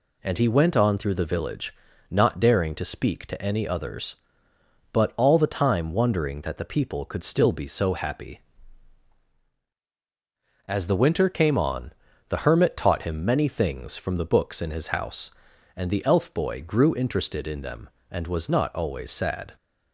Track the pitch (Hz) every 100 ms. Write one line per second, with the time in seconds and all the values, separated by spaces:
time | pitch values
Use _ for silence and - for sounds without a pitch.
0 | _ _ - 95 117 120 170 131 104 101
1 | 104 90 82 85 73 55 - - _ _
2 | _ 95 110 - 117 107 80 78 - -
3 | 123 - - - 101 107 101 87 69 52
4 | - - _ _ _ _ _ _ _ 117
5 | 107 - 131 160 151 - 139 95 80 90
6 | 120 95 71 71 87 - 95 151 139 73
7 | 69 90 - - 131 78 71 - 95 87
8 | 78 - 60 - _ - - - - _
9 | _ _ _ _ _ _ _ _ _ _
10 | _ _ _ _ _ _ - 98 87 95
11 | 135 165 190 - 156 127 71 64 64 -
12 | _ _ _ 85 143 165 175 - 101 82
13 | 87 78 92 135 151 - 92 65 58 -
14 | - 90 82 107 - - 80 80 80 87
15 | - - - _ - _ _ - 92 101
16 | 135 165 - - 67 62 85 107 156 -
17 | 127 98 - 78 73 73 65 60 55 _
18 | _ 92 85 87 78 160 80 - 80 64
19 | 64 - 85 - - - _ _ _